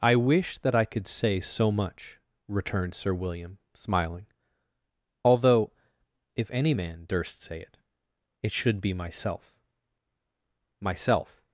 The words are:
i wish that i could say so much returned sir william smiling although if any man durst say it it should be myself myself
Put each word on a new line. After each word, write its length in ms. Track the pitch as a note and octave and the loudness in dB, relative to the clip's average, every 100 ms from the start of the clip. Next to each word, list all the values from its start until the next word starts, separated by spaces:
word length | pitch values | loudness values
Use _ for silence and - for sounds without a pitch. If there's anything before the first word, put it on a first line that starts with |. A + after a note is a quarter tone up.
i 140 | A#2+ | 4
wish 420 | A#2+ B2 E3+ F3 - | 4 4 2 0 -4
that 160 | C3 | 0
i 120 | A#2+ | 2
could 220 | A2 A2 F#2+ | 0 -4 -6
say 320 | - A2+ F#2+ | -2 0 0
so 320 | - - A2 | -4 0 2
much 460 | G#2 F#2+ - - - _ _ - | 2 -2 -6 -20 -20 _ _ -6
returned 480 | G2+ - G2 F2+ | -4 -2 -4 -4
sir 180 | - G2 | -4 -4
william 460 | F#2 F2+ F2 F2 G2 _ | -2 -4 -6 -10 -16 _
smiling 500 | - - F#2 E2 F2 G#2+ _ _ _ _ _ _ _ _ _ | -16 -2 0 0 -6 -14 _ _ _ _ _ _ _ _ _
although 500 | B2 B2 B2+ A#2+ G#2 _ _ _ _ _ _ | 4 6 6 4 2 _ _ _ _ _ _
if 140 | - A2+ | -6 -4
any 240 | B2 D#3 | 0 0
man 320 | A#2+ E2+ E2 E2 | 0 -2 -10 -4
durst 360 | F#2 E2 - | -2 -2 -10
say 180 | - E2 | -12 -12
it 180 | - _ _ _ _ _ _ _ | -12 _ _ _ _ _ _ _
it 120 | G#2+ | -6
should 260 | - B2 G#2 | 0 0 0
be 140 | G2 | -2
myself 640 | F2+ E2+ - G#2+ E2+ _ _ _ _ _ _ _ _ _ _ _ _ _ _ | -4 -8 -6 -6 -6 _ _ _ _ _ _ _ _ _ _ _ _ _ _
myself 640 | G2 F2 - F#2 - _ _ | -6 -4 0 0 0 _ _